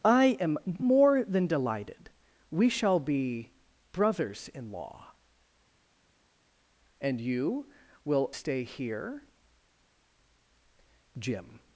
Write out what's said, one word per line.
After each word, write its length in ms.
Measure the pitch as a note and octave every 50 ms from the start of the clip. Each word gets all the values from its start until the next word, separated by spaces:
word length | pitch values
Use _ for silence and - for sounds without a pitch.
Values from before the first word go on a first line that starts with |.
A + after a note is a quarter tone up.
| -
"I 340 | G#3+ A#3+ B3+ C4 C4 A3+ -
am 180 | F3+ D#3+ D3+ - - F#3+ E3+ -
more 440 | C4 B3 B3+ C4+ C#4 C#4+ C#4 C4+ A#3+
than 240 | F#3+ F#3 F#3+ F#3
delighted. 600 | D#3+ E3 C#3+ B2+ A#2+ A2 G#2+ G#2 - - - - - _ _ _ _ _ _ _ _
We 200 | - E3 A3+ B3
shall 300 | - - A3+ G3+ F#3 E3+
be 520 | C3+ D3+ C#3+ C3+ C3+ B2+ A#2+ A#2 A#2 - _ _ _ _ _ _ _ _
brothers 580 | - F3+ G#3 A3 G#3+ - C#3+ G2+ G#2 - - - -
in 180 | D3 A#2+ G#2+
law. 420 | G2+ F2 D2 - - - - - _ _ _ _ _ _ _ _ _ _ _ _ _ _ _ _ _ _ _ _ _ _ _ _ _ _ _ _ _ _ _ _ _ _ _ _ _ _
And 200 | C3+ C#3 C3 A#2
you 460 | A2+ B2+ B2 B2 C3 E3 A#3+ C#4+ C#4+ - - - - _ - _ _
will 260 | D3 D3 C#3 C3+ -
stay 320 | - - - - C3+ C3 B2
here 580 | A2+ - - C3 A#2 A2 G#2+ C#3 A3 C#4 C#4+ - _ _ _ _ _ _ _ _ _ _ _ _ _ _ _ _ _ _ _ _ _ _ _ _ _ _ _ _ _ _ _ _ _ _ _ _ _ _ B2
Jim?" 420 | G#2 B2+ A#2 F#2+ E2+ - - - _ _ _